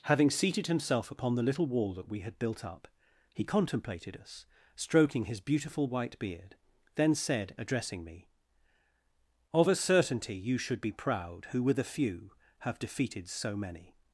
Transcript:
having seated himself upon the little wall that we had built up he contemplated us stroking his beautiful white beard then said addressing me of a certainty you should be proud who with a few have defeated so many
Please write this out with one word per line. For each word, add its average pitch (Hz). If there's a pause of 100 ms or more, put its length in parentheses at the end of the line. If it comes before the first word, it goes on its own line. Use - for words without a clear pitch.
having 147
seated 196
himself 147
upon 123
the 120
little 139
wall 113
that 92
we 104
had 98
built 113
up 85 (460)
he -
contemplated 117
us - (300)
stroking 147
his 107
beautiful 147
white 120
beard 92 (400)
then 156
said 120
addressing 110
me 82 (1300)
of 165
a 190
certainty 139
you 113
should -
be 107
proud 92
who 127
with 135
a 131
few 98 (280)
have 120
defeated 110
so 104
many 90 (200)